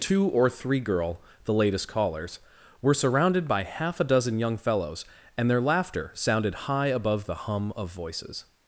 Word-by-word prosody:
Two 195 Hz, 0 st, +3 dB
or 125 Hz, -6 st, +5 dB
three 130 Hz, +2 st, -1 dB
girl, 85 Hz, -6 st, -2 dB, 0.2 s
the 110 Hz, -, +1 dB
latest 105 Hz, -3 st, +2 dB
callers, 90 Hz, -4 st, -3 dB, 0.4 s
were 140 Hz, +3 st, +5 dB
surrounded 150 Hz, +6 st, +3 dB
by 100 Hz, -8 st, +1 dB
half 165 Hz, -, -5 dB
a -, -, +4 dB
dozen 125 Hz, -4 st, +2 dB
young 115 Hz, -1 st, 0 dB
fellows, -, -, -2 dB, 0.3 s
and 120 Hz, 0 st, +2 dB
their 125 Hz, 0 st, +4 dB
laughter 160 Hz, +8 st, 0 dB
sounded 110 Hz, -3 st, +1 dB
high 140 Hz, 0 st, +1 dB
above 110 Hz, -5 st, 0 dB
the -, -, -7 dB
hum 105 Hz, 0 st, -3 dB
of 100 Hz, -6 st, -7 dB
voices. 85 Hz, -2 st, -8 dB
115 Hz, 175 wpm, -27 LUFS, 100-140 Hz, 0.4 s, or